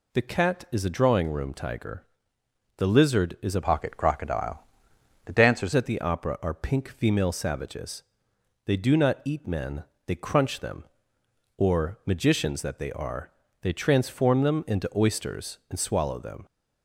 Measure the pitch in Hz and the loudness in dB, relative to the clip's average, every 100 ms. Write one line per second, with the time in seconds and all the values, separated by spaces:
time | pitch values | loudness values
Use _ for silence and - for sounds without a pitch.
0 | _ 127 - - 175 185 - 110 92 82 | _ -6 -4 0 0 -2 -4 -2 -2 2
1 | 131 110 80 73 67 - 69 60 - - | 4 4 2 -2 -4 -6 -8 -8 -10 -14
2 | _ _ _ _ _ _ _ - 95 113 | _ _ _ _ _ _ _ -2 4 6
3 | 151 117 87 - 95 92 82 76 - - | 6 4 0 -2 -4 -2 0 0 -2 0
4 | 82 73 73 62 60 - _ _ _ _ | 0 2 -4 -4 -4 -10 _ _ _ _
5 | _ _ - 92 117 120 92 139 120 113 | _ _ -2 4 6 4 0 0 0 -4
6 | 85 85 82 67 82 80 - 135 131 - | -2 -2 -4 -4 -6 -6 -2 -4 -4 -2
7 | 113 104 92 - 92 71 69 - - - | 2 2 2 0 -4 -4 -6 -10 -12 -14
8 | _ _ _ _ _ _ - 101 110 156 | _ _ _ _ _ _ -2 0 4 4
9 | 139 - 139 151 - 82 65 71 - _ | 4 2 -4 -6 -4 -4 -4 -8 -10 _
10 | - 90 - 147 135 - 60 50 - _ | -6 -6 0 2 2 -4 -10 -12 -16 _
11 | _ _ _ _ _ - 95 85 78 101 | _ _ _ _ _ 0 2 2 0 -6
12 | - 90 139 160 76 71 71 - 71 - | -4 0 2 2 -2 -4 -8 -6 -8 -6
13 | 69 64 - _ _ _ 92 85 - 135 | -6 -8 -10 _ _ _ -4 -2 2 2
14 | 127 - 127 131 143 156 - 101 104 101 | 2 0 2 4 2 0 -2 -2 0 2
15 | 110 - 71 50 - - _ - - 95 | 2 0 -8 -8 -12 -16 _ -8 -2 -2
16 | 73 64 60 50 - _ _ _ | -2 -4 -10 -14 -18 _ _ _